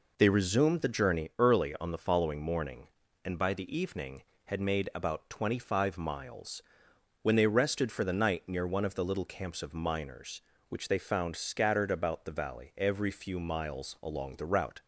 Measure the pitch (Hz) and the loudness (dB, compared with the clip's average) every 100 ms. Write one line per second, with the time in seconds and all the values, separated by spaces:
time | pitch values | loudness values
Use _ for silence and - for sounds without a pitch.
0 | _ _ 104 101 92 110 151 170 127 117 | _ _ 6 8 4 4 4 4 -2 2
1 | 98 82 78 - 123 110 73 76 85 82 | 2 2 -2 2 6 6 2 -4 -4 -4
2 | - 87 80 76 78 85 73 62 - _ | 2 4 4 -2 -2 -2 -2 -8 -18 _
3 | _ _ 95 85 92 98 92 160 180 92 | _ _ -8 -2 0 -2 -4 -4 -4 -6
4 | 67 67 _ _ - 98 98 98 95 90 | -8 -12 _ _ -8 -2 0 0 -2 -4
5 | 87 78 _ - 107 127 - 98 98 85 | -4 -4 _ -4 -2 -2 -2 0 0 -2
6 | 80 71 67 - - - _ _ _ _ | -4 -4 -8 -14 -12 -14 _ _ _ _
7 | _ _ 107 110 110 110 147 - 123 - | _ _ 4 6 6 4 2 0 -2 0
8 | 95 92 110 87 - 90 90 95 101 - | -2 2 2 0 -2 -4 0 0 -2 -2
9 | 90 98 90 - 92 - 76 82 82 80 | -2 -2 -4 -6 -8 -6 -8 -4 -2 -2
10 | 69 62 - - _ _ _ - - 95 | -6 -12 -14 -16 _ _ _ -10 -2 -2
11 | - 101 87 80 - - 107 104 98 87 | 0 -2 0 -4 -6 0 2 2 0 0
12 | 85 78 - 76 73 60 64 - 98 98 | 0 -2 -6 -4 -6 -8 -14 0 0 2
13 | 104 - - 90 85 80 78 67 69 - | -2 -2 -6 -4 -2 -2 -2 -6 -10 -10
14 | 78 76 67 80 80 95 71 - | -6 -4 -6 -6 0 0 0 -8